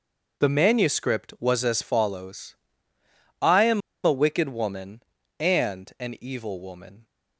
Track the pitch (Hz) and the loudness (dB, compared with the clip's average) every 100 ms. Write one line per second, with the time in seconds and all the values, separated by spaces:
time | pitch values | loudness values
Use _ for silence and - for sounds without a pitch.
0 | _ _ _ _ 143 143 185 240 165 - | _ _ _ _ 2 4 4 4 2 0
1 | 131 110 - - 123 123 120 117 - 117 | -2 -2 -4 -4 0 0 0 -2 -2 0
2 | 107 95 92 98 - _ _ _ _ _ | 0 -4 -10 -14 -18 _ _ _ _ _
3 | _ _ _ _ 147 185 233 220 - _ | _ _ _ _ 4 4 4 0 -4 _
4 | 170 131 151 170 147 117 107 98 95 110 | 0 4 2 2 -4 -2 -4 -4 -12 -16
5 | _ _ _ _ 165 175 113 95 95 - | _ _ _ _ 0 2 0 -4 -12 -10
6 | 123 120 123 127 110 92 92 90 92 98 | -10 -10 -10 -8 -6 -8 -10 -12 -16 -20
7 | 113 _ _ | _ _ _